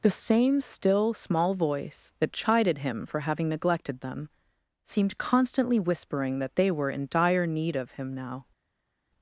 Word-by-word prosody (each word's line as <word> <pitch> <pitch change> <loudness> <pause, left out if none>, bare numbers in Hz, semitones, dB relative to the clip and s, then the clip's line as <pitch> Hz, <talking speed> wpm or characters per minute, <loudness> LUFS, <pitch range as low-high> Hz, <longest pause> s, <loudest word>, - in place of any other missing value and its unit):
The 215 - +5
same 245 +8 +3
still, 205 -2 +1
small 180 -3 0
voice 150 -5 -4
that 155 - +1
chided 220 -8 +3
him 135 -4 -4
for 150 - -4
having 155 +1 -1
neglected 155 -4 -1
them 135 +4 -9 0.5
seemed 200 -2 -1
constantly 250 -1 +2
whispering 145 -8 -2
that 135 -1 -5
they 185 +1 +4
were 145 -6 -1
in 140 0 -5
dire 175 +1 +3
need 160 -1 -2
of 130 -2 -5
him 135 -1 -8
now. 130 0 -9
165 Hz, 155 wpm, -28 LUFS, 140-200 Hz, 0.5 s, The